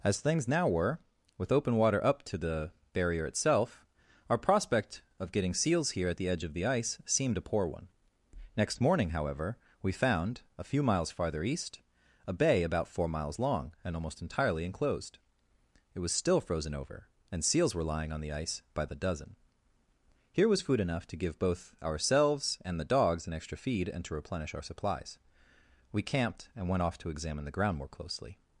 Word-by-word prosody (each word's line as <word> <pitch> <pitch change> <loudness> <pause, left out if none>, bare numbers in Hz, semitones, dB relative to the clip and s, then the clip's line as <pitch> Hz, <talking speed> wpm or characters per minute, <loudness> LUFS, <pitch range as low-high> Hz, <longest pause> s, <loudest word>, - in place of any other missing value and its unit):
As 100 0 +3
things 150 +2 +2
now 165 +7 +4
were, 85 -1 +2 0.4
with 90 - -5
open 130 -3 +4
water 110 -2 +5
up - - +3
to - - -6
the 80 -1 -3 0.2
Barrier 85 -3 +1
itself, - - +2 0.4
our - - +5
prospect - - +2 0.2
of 95 -2 -7
getting 95 -3 +1
seals 160 - +4
here 90 -2 -1
at 85 - -2
the 95 - -3
edge 90 -2 -1
of 85 -4 -6
the 85 - -2
ice 120 -3 +1
seemed 130 -7 +3
a - - -2
poor - - 0
one. - - -8 0.7
Next - - +1
morning, 80 - +4
however, 75 -1 -3 0.2
we 95 - 0
found, 115 0 +1 0.2
a - - -9
few 145 +1 +1
miles 90 - +3
farther 80 -3 -3
east, - - -3 0.5
a - - -3
bay 90 - +5
about 85 0 0
four 85 - -1
miles 75 -2 -4
long, 80 - 0
and 90 -2 -6
almost 80 -1 -7
entirely 80 -1 0
enclosed. 95 +2 -3 0.8
It - - -6
was 85 -2 -1
still 175 -1 +4
frozen 80 - -3
over, 70 -3 -10 0.2
and 80 -3 -1
seals 165 - +5
were 85 - -2
lying 80 0 -3
on 75 - -5
the 75 0 -6
ice 80 +3 -3
by - - -1
the - - -8
dozen. - - -4 1.0
Here 225 - +6
was 195 -3 +5
food 135 - +2
enough 85 -2 -3
to - - -11
give 85 -4 -3
both 90 -1 -1
ourselves 140 - +3
and 90 -2 -4
the 75 - -4
dogs 85 +2 +4
an 85 - -7
extra 80 0 -8
feed 110 -9 -1
and 85 - -6
to 85 - -6
replenish 75 +1 -6
our - - -8
supplies. - - -5 0.8
We - - +1
camped - - -1
and 90 - -5
went 95 -1 +1
off 85 +1 -1
to 85 - -8
examine 75 -1 -6
the 75 - -10
ground 100 -3 +1
more 70 -1 -9
closely. - - -9
85 Hz, 195 wpm, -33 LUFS, 80-110 Hz, 1.0 s, Here